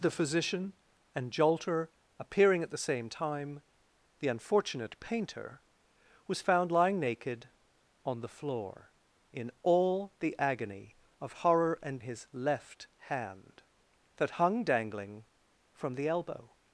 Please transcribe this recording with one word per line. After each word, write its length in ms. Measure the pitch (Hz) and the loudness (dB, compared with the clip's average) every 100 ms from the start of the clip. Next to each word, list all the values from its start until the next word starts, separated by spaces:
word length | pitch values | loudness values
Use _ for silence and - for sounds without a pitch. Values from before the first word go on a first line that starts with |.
The 100 | 170 | 0
physician 600 | - 151 165 160 180 190 - _ _ _ | 0 0 0 -2 -4 -6 -10 _ _ _
and 140 | 143 123 | -8 -6
Jolter 600 | 151 156 165 - 165 165 _ _ - | 2 4 4 -2 -4 -4 _ _ -16
appearing 440 | - - 202 180 | -4 6 6 6
at 80 | 160 | -2
the 60 | - | -6
same 300 | - 131 113 | -2 -4 -4
time, 540 | - 156 147 143 143 _ _ _ _ _ _ | -6 -6 -4 -8 -12 _ _ _ _ _ _
the 100 | 139 | -2
unfortunate 680 | 117 - 208 - 135 110 - | -2 2 2 2 -6 -8 -10
painter 600 | - 233 196 - 110 135 _ _ _ _ _ _ - | -6 -4 -4 -8 -12 -14 _ _ _ _ _ _ -6
was 120 | 180 | -2
found 300 | - 180 180 | 4 4 4
lying 300 | 170 180 196 | 4 4 4
naked 480 | 131 113 139 117 - _ _ _ _ _ | 0 -2 -4 -6 -10 _ _ _ _ _
on 160 | 135 117 | -6 -6
the 100 | 117 | -8
floor, 600 | - 147 123 98 - - _ _ _ _ | -8 -6 -4 -6 -12 -20 _ _ _ _
in 180 | - 120 _ | -10 -10 _
all 480 | 180 175 185 190 196 _ | 4 6 6 2 -4 _
the 160 | 160 - | -4 0
agony 560 | 139 123 107 98 104 _ _ _ | -2 0 -6 -8 -16 _ _ _
of 120 | 139 | -12
horror 480 | - 175 170 165 165 | 0 4 6 4 -2
and 160 | 143 135 | -6 -8
his 260 | 120 113 - | -8 -12 -12
left 540 | 127 139 139 - - - _ - | -4 -2 -2 -6 -20 -20 _ -6
hand, 540 | 135 104 95 - - _ _ _ _ _ - | -6 -6 -12 -20 -20 _ _ _ _ _ -2
that 200 | 147 - | -2 4
hung 260 | 175 226 | 2 4
dangling 600 | 190 123 110 104 98 107 110 _ _ _ _ | 2 2 0 -8 -10 -14 -18 _ _ _ _
from 220 | - 147 | -8 -6
the 120 | 127 147 | -4 -2
elbow. 440 | 170 170 - 117 _ _ | -2 -4 -12 -14 _ _